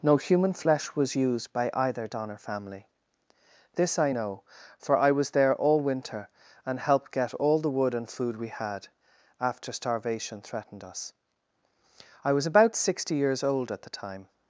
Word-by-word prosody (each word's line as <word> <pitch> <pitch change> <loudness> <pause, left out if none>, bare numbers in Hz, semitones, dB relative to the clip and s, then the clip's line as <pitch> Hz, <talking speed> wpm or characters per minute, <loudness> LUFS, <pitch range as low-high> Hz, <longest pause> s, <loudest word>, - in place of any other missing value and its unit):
No 150 -1 +7
human 180 +6 +3
flesh 155 -3 +1
was 140 -3 +1
used 125 -4 0
by 120 0 0
either 125 -3 -1
Donner 110 -2 -8
family. 100 -1 -10 0.9
This 175 0 +1
I 150 -4 +3
know, 110 -7 -4 0.3
for - - +2
I 140 0 +6
was 140 0 +1
there 135 -1 +5
all 150 +1 +4
winter 130 -7 -4 0.4
and 130 -1 -4
helped 140 +1 +2
get 125 -3 -1
all 150 +2 +3
the 155 0 -1
wood 130 -2 +1
and 115 -1 -5
food 120 -3 -4
we 115 0 -7
had, 105 -3 -7 0.5
after 125 0 -3
starvation 115 -3 -4
threatened 105 -1 -10
us. 95 - -9 1.1
I 140 - +3
was 140 +2 +2
about 215 +7 +7
sixty 185 -4 0
years 140 -2 +1
old 135 -4 0
at - - -8
the - - -16
time. 95 -1 -11
130 Hz, 170 wpm, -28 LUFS, 115-145 Hz, 1.1 s, No